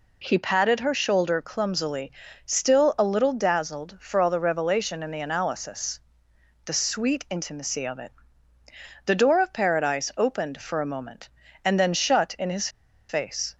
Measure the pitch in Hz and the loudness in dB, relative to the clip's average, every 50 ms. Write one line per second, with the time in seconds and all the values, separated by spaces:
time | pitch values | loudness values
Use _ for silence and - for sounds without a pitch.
0 | _ _ _ _ - - 196 180 - - 190 185 196 220 240 233 233 285 277 - | _ _ _ _ -2 0 0 0 2 2 2 4 4 4 2 2 2 -2 -2 0
1 | - - 208 185 180 170 170 165 - - - 220 214 196 190 175 160 151 147 135 | 0 2 2 2 2 2 -2 -2 -4 -6 -4 -4 -2 -2 -2 -2 -4 -4 -4 -4
2 | 135 139 - - - - - - _ - - - - 254 262 269 294 302 - - | -6 -10 -14 -20 -20 -20 -20 -20 _ -6 -6 -2 4 4 6 6 6 4 4 2
3 | 208 202 196 214 247 277 269 226 208 180 175 170 160 160 156 147 151 170 196 190 | 0 2 2 2 2 2 0 2 2 2 2 2 0 -4 -8 -10 -10 -12 -16 -20
4 | - - - 196 180 175 175 170 170 170 165 165 160 165 190 226 214 - 180 160 | -12 -2 2 2 4 4 2 2 0 0 0 0 0 0 0 0 0 -4 -6 -6
5 | 160 156 156 156 147 147 160 175 185 160 120 - - - 101 - - - - - | -8 -8 -6 -6 -4 -4 -2 -2 -2 -2 -4 -6 -10 -12 -12 -10 -10 -10 -10 -12
6 | _ _ _ _ _ _ _ _ _ _ _ _ _ - 160 - - - - 220 | _ _ _ _ _ _ _ _ _ _ _ _ _ -6 -4 -4 -2 -4 -4 -2
7 | 226 254 294 285 - _ 190 175 165 - 151 147 135 - - 147 131 123 127 127 | 0 0 0 -2 -4 _ -6 -6 -6 -8 -10 -10 -8 -6 -6 -6 -6 -6 -8 -8
8 | 120 - _ _ _ _ _ _ _ _ _ _ _ - - - - - - - | -12 -14 _ _ _ _ _ _ _ _ _ _ _ -20 -20 -20 -20 -20 -20 -6
9 | _ - 196 190 233 269 320 370 381 370 - - 202 180 165 156 151 143 143 139 | _ -2 2 4 6 6 6 4 2 0 0 0 2 2 2 2 2 0 -2 -2
10 | 143 - - - 214 262 - - 170 147 139 - - - 170 156 147 147 143 131 | -4 -6 0 0 0 0 2 -2 -6 -6 -6 -12 -10 -6 -4 -4 -2 -4 -6 -8
11 | 127 120 117 - - - _ _ _ - _ _ _ 190 196 190 190 180 175 - | -8 -12 -16 -18 -20 -20 _ _ _ -20 _ _ _ 2 4 4 4 2 2 0
12 | - - 277 226 165 - - - 185 180 180 202 208 - - _ _ _ _ _ | 2 4 4 4 2 0 -4 -6 -6 -4 -4 -4 -6 -8 -8 _ _ _ _ _
13 | _ - - 151 123 - - - - - - | _ -4 -4 -4 -4 -4 -8 -8 -8 -8 -8